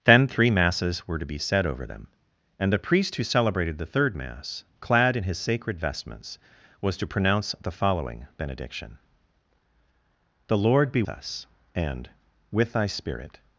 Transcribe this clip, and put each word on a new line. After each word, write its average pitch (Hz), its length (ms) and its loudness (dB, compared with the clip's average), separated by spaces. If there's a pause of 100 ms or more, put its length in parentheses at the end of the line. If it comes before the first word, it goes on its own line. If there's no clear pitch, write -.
Then 123 220 8
three 117 220 2
masses 90 580 2
were 80 120 -4
to 80 60 -6
be 73 120 -8
said 98 280 0
over 65 200 -4
them, 53 220 -14 (520)
and 98 120 2
the 104 80 2
priest 190 360 0
who 123 80 -2
celebrated 92 540 0
the 82 80 -4
third 131 300 0
mass, 64 480 -12 (160)
clad 123 360 2
in 113 80 -2
his 92 140 -4
sacred 117 420 -4
vestments, 69 600 -8 (420)
was 98 160 0
to 98 100 -2
pronounce 101 540 2
the - 100 -4
following 69 540 -2 (120)
benediction: 64 600 -10 (1500)
The 110 100 2
Lord 123 340 4
be 123 160 2
us. - 400 -12 (280)
And 69 340 -4 (420)
with 113 200 0
thy 107 160 0
spirit. 65 520 -8 (200)